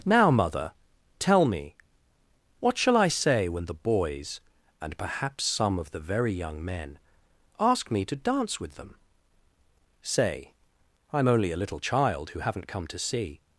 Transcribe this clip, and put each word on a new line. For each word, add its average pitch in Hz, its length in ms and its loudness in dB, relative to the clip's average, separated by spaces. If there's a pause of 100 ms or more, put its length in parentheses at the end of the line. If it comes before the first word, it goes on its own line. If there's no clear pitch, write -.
"'Now, 208 260 8
mother, 82 400 2 (480)
tell 185 260 6
me 76 300 -2 (840)
what 247 180 0
shall 247 200 4
I 202 100 6
say 123 420 2
when 85 160 -4
the 82 80 -8
boys, 80 680 -2 (400)
and - 160 -8
perhaps - 460 -6
some 101 340 0
of 82 140 -6
the 87 80 -8
very 101 340 -2
young 80 300 -6
men, 82 340 -8 (640)
ask 247 320 0
me 98 140 0
to 143 100 -6
dance 247 440 -2
with 78 160 -12
them?' 67 200 -16 (1080)
"'Say, 85 500 -2 (600)
I'm 139 160 2
only 110 240 4
a 80 60 -4
little 90 220 -6
child 110 500 -2
who - 100 -10
haven't 101 280 -6
come 85 200 -8
to - 120 -10
see. 92 420 -6 (160)